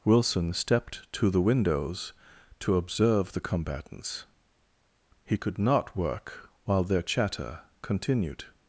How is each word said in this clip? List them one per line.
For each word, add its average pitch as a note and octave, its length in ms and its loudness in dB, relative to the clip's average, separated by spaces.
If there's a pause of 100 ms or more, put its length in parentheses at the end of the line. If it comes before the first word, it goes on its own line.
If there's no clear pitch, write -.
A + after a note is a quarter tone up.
Wilson G#2+ 500 4
stepped - 600 -2
to G#2 160 2
the F#2 120 4
windows F2+ 720 0 (460)
to G2 160 0
observe G2+ 580 2
the - 80 -2
combatants; - 840 -6 (1000)
he G#2+ 140 -2
could G2+ 200 -6
not B2 380 2
work - 540 -4 (140)
while F#2+ 200 2
their F2+ 180 2
chatter F2+ 580 -4 (220)
continued. G2 640 -2 (240)